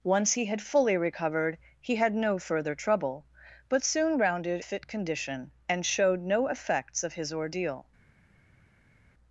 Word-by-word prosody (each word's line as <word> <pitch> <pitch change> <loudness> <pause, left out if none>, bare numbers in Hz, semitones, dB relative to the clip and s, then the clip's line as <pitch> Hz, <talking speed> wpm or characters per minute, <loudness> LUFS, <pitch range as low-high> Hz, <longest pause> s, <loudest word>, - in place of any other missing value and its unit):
Once 200 +3 +4
he 245 -1 0
had 215 +1 -2
fully 225 -2 +4
recovered 160 -2 -1 0.2
he 245 - -1
had 230 0 +3
no 210 -3 +1
further 160 -4 -2
trouble, 150 -5 0 0.5
but 265 0 +2
soon 315 +1 +3
rounded 175 -5 +1
fit 200 +3 -7
condition 155 - -4 0.2
and 180 -1 +1
showed 185 -2 +4
no 205 +9 +1
effects - - -2
of 170 -2 -5
his 160 -3 -5
ordeal. 160 -2 -4
180 Hz, 140 wpm, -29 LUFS, 160-215 Hz, 0.5 s, Once